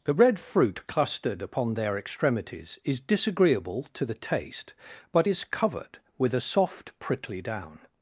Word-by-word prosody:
The 145 - +3
red 240 -1 +7
fruit - - +1
clustered - - -1
upon 115 -4 -2
their 105 -3 -1
extremities 100 - -2
is 135 -3 -1
disagreeable 195 - +2
to - - -3
the - - -4
taste, - - -5 0.4
but 165 +1 +5
is 195 -2 +1
covered 220 -2 -2 0.2
with 130 -3 +1
a 125 - +2
soft, 185 +9 0
prickly 95 - -5
down. 90 -7 -8
130 Hz, 150 wpm, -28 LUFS, -, 0.4 s, red